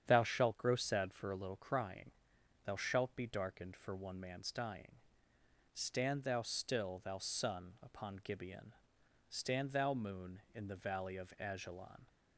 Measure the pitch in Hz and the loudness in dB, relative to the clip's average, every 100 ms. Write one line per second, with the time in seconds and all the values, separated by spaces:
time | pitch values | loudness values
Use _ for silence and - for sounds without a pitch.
0 | - 120 110 - 120 - 123 123 - 104 | 10 8 8 4 4 6 2 4 4 2
1 | 95 - 101 95 95 98 - 135 104 92 | 0 -2 -4 -2 -4 -6 0 0 0 -8
2 | - - _ - - _ - 98 - 127 | -14 -20 _ -20 -20 _ -4 -2 4 4
3 | 127 - 117 101 95 - 92 92 - 95 | 2 -2 -2 0 0 -2 -10 -8 -6 -4
4 | 95 92 92 90 104 - 113 92 - - | -4 -6 -8 -6 -6 -4 -4 -4 -12 -20
5 | - - _ _ - - _ - - 131 | -20 -20 _ _ -20 -20 _ -8 -2 2
6 | 131 143 135 120 120 - - 123 95 92 | 2 2 2 2 2 -4 0 2 2 -2
7 | 95 95 - - 120 90 90 117 123 - | -4 -4 -2 0 0 0 -8 -14 -16 -8
8 | 104 98 - 101 92 98 107 - - _ | -6 -6 -4 -4 -4 -8 -14 -20 -20 _
9 | - _ _ - - 131 139 139 139 135 | -20 _ _ -6 0 2 2 2 4 2
10 | 104 95 90 92 - 117 101 95 98 95 | 0 -4 -8 -10 -12 -8 -6 -2 -2 0
11 | 95 95 92 - 104 95 - 90 95 - | -2 -4 -8 -6 -4 -4 -6 -8 -12 -16
12 | 123 _ _ | -20 _ _